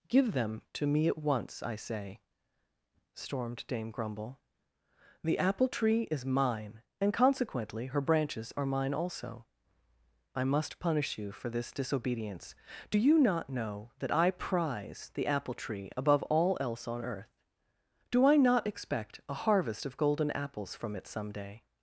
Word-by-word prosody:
"Give 250 -4 +5
them 110 -4 -1
to 145 - -1
me 150 +2 +3
at 160 - +1
once, 145 -5 -1
I 120 - -4
say!" 105 -1 -7 0.9
stormed 120 -3 -5
Dame 115 -2 -4
Grumble. 110 +3 -6 0.8
"The 160 - +2
Apple 195 +8 +3
Tree 225 -2 +2
is 150 - -4
mine, 120 -5 0 0.2
and 200 +1 +3
consequently 170 - +2
her 145 +2 0
branches 145 -6 +1
are 140 - 0
mine 135 0 0
also. 125 -8 -5 0.9
I 130 - -1
must 145 +3 0
punish 155 -4 0
you 105 -2 -6
for 110 +4 -7
this 120 0 -4
disobedience. 120 - -3 0.3
Do 210 - +3
you 280 +10 +7
not 190 - +4
know 110 -3 -5
that - - -3
I 170 +4 +5
prize 175 -6 -3
the - - -1
Apple 140 -4 0
Tree 100 -4 -7
above 145 +2 +4
all 170 +5 +3
else 120 -2 -4
on 120 0 -4
earth? 115 -5 -6 0.8
Do 250 +2 +6
I 295 +2 +9
not 245 -5 +6
expect 145 - -5
a 140 - -5
harvest 185 - +2
of 130 -2 -7
golden 150 0 +2
apples 140 -10 -5
from 110 -3 -6
it - - -8
some 105 -1 -6
day? 100 +2 -10
135 Hz, 160 wpm, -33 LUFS, 115-165 Hz, 0.9 s, I